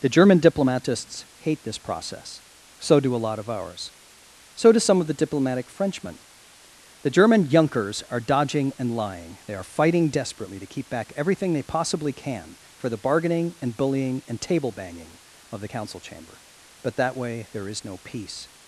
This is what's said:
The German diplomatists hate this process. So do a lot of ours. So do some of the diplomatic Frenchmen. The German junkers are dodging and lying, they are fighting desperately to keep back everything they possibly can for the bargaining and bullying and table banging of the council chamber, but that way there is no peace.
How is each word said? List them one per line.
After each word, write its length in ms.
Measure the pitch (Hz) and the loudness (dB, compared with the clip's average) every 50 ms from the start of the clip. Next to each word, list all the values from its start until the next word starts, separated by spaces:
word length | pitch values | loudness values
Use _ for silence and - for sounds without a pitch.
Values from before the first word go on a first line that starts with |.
The 80 | - 131 | 0 6
German 300 | 120 160 180 - 185 170 | 8 8 10 10 8 10
diplomatists 880 | 147 165 - - 135 131 127 123 - - 120 - - - - - - - - | 8 6 6 6 0 2 0 0 -2 -2 -4 -4 -6 -12 -14 -16 -16 -18 -20
hate 260 | - - 160 156 - - | -8 -4 -4 -4 -4 -6
this 140 | 113 107 | -10 -10
process. 640 | - - - 90 80 - - - 78 - - - - - - - - - - - - | -8 -8 -8 -8 -6 -8 -12 -12 -14 -14 -16 -18 -18 -20 -20 -20 -20 -20 -20 -20 -14
So 200 | - - 165 143 | 2 4 4 6
do 160 | 135 131 123 | 6 2 -2
a 60 | 117 | 0
lot 160 | 113 110 107 | -2 -4 -6
of 120 | 107 101 113 | -6 -8 -8
ours. 440 | 113 101 87 85 90 - - - - - - - - - - - - - - - - | -8 -8 -8 -10 -12 -14 -14 -16 -16 -20 -20 -20 -20 -20 -20 -20 -20 -20 -20 -20 -10
So 160 | - - 226 | 6 6 8
do 80 | 220 226 | 8 8
some 200 | - - 196 185 | 4 4 4 4
of 60 | 165 | 2
the 80 | 151 151 | 0 -2
diplomatic 560 | - 160 - - 147 135 131 127 127 123 - | -2 -2 -2 0 -2 0 0 -2 -4 -6 -10
Frenchmen. 480 | - - 196 196 - - - 90 80 - - - - - - - - - - - - - - - - - - | -6 -4 -4 -4 -4 -6 -12 -14 -14 -16 -20 -20 -20 -20 -20 -20 -20 -20 -20 -20 -20 -20 -20 -20 -20 -6 -6
The 80 | 143 | 2
German 360 | 131 175 202 226 226 214 175 | 6 6 6 8 6 4 4
junkers 560 | 131 139 165 160 143 - 127 101 98 107 - - - | 6 6 4 4 4 0 -2 -2 -2 -6 -10 -8 -6
are 100 | 123 120 | -6 -6
dodging 540 | 113 - 139 139 147 131 - 151 135 135 - - | -2 0 2 2 2 0 0 -2 -2 -2 -4 -4
and 160 | 127 120 117 | -4 -4 -2
lying, 440 | 117 107 101 92 85 85 82 90 - - | -4 -4 -6 -8 -12 -14 -16 -18 -16 -12
they 60 | - 104 | -10 -10
are 100 | 95 95 | -10 -10
fighting 460 | - - - 156 165 170 175 165 151 | -8 -2 2 2 2 4 2 0 0
desperately 500 | 131 147 123 - - - 107 92 98 95 | 0 -4 -6 -6 -10 -12 -12 -12 -10 -12
to 80 | 98 | -14
keep 220 | - - 185 170 - | -10 -10 -12 -8 -6
back 240 | 139 117 107 - - | -8 -8 -8 -8 -8
everything 380 | 147 147 185 190 - 196 185 165 | -4 -2 -2 -2 0 0 -2 -2
they 100 | 143 - | -2 -4
possibly 500 | - - 160 165 - - 160 151 147 131 | -4 -4 -4 -2 -2 -4 -4 -4 -6 -6
can 440 | - - 147 123 98 73 78 87 - - - - | -6 -8 -8 -8 -8 -12 -16 -20 -20 -20 -20 -16
for 120 | - - 127 | -8 -6 -6
the 80 | 113 | -6
bargaining 580 | 104 - 131 143 165 165 170 170 165 170 170 170 - | -2 0 0 2 2 2 0 0 0 -2 -4 -6 -6
and 160 | 139 123 110 | -6 -6 -2
bullying 460 | 107 139 139 135 135 135 131 127 131 - | -2 -2 0 0 -2 -2 -2 -4 -6 -6
and 140 | - 120 113 | -8 -10 -10
table 300 | - - 185 165 143 123 | -4 -2 -2 -2 -2 -4
banging 480 | 101 - 95 87 85 87 80 78 78 - - - - - - - | -6 -8 -14 -14 -14 -18 -18 -20 -20 -20 -20 -20 -20 -20 -16 -14
of 100 | 117 101 | -12 -12
the 80 | 104 | -10
council 340 | 104 - 117 107 - - 87 | -10 -8 -8 -10 -8 -12 -16
chamber, 400 | - - 95 82 82 82 - - - - - - - - - - | -16 -16 -18 -18 -20 -20 -20 -20 -20 -20 -20 -20 -20 -20 -20 -8
but 140 | - 120 110 | -8 -6 -2
that 180 | - 127 127 123 | 0 -2 -2 -2
way 320 | 131 123 120 117 117 107 - | -4 -6 -6 -6 -8 -10 -10
there 160 | - 107 98 98 | -10 -10 -8 -8
is 160 | 107 - - | -8 -10 -10
no 140 | 104 92 90 | -12 -14 -14
peace. 500 | - - - 123 101 92 - - - - - - - | -14 -12 -12 -10 -10 -10 -14 -16 -16 -18 -20 -20 -20